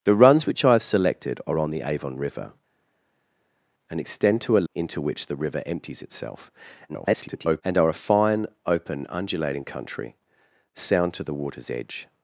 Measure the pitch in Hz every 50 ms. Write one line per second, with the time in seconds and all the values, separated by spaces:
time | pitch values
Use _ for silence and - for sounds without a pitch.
0 | _ 101 104 104 120 131 143 156 151 - - - - 131 120 110 - - - 98
1 | 92 87 - _ - 69 60 - - - 76 80 78 76 78 78 - 71 76 73
2 | - 69 65 65 71 71 - 53 50 50 - _ _ _ _ _ _ _ _ _
3 | _ _ _ _ _ _ _ _ _ _ _ _ _ _ _ _ _ _ 80 82
4 | 69 - - - - 104 107 113 - - 113 101 90 - _ 82 85 80 - 80
5 | 71 73 - - - _ 76 69 76 76 69 73 - - 87 78 - - 78 -
6 | - _ - - - 57 50 - - - _ _ - - - - - _ 76 -
7 | - - - - - - - - - 82 80 - _ 92 90 92 80 80 80 -
8 | - - 104 104 107 107 107 107 107 - _ _ _ 87 87 85 - - 78 71
9 | 69 - 64 90 98 98 98 82 78 71 69 71 69 - - 67 57 - - -
10 | 55 57 - _ _ _ _ _ _ _ _ _ _ _ _ - - - 98 90
11 | 87 87 - - 76 78 76 71 71 69 67 - 60 - 62 60 57 - - -
12 | - _ _ _